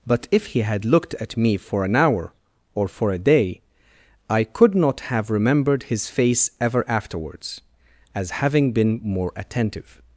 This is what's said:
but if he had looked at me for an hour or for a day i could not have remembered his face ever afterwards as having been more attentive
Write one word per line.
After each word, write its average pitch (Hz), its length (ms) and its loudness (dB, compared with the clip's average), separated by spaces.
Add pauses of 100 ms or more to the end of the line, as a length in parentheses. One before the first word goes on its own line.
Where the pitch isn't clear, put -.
but 117 260 0
if 208 160 2
he 120 160 -2
had 107 240 -2
looked - 300 2
at - 220 -8
me 113 200 2
for 98 260 -4
an 98 120 0
hour 123 380 0 (400)
or 101 140 0
for 104 240 -2
a 92 80 -2
day 110 420 2 (680)
i 110 140 2
could 202 320 4
not 151 260 0
have 110 280 -4
remembered 135 540 0
his - 240 -6
face 123 540 0
ever 120 280 0
afterwards - 760 -8 (520)
as 95 180 -6
having 139 400 0
been 110 300 2
more 92 340 -2
attentive - 680 -6 (160)